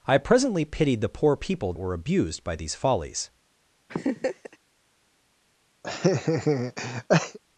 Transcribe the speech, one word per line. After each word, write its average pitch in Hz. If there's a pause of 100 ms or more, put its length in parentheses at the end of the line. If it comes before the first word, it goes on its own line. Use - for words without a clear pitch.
I 135
presently 214
pitied 139
the 107
poor 147
people 107
were 92
abused 92
by 87
these 80
follies. 101 (4000)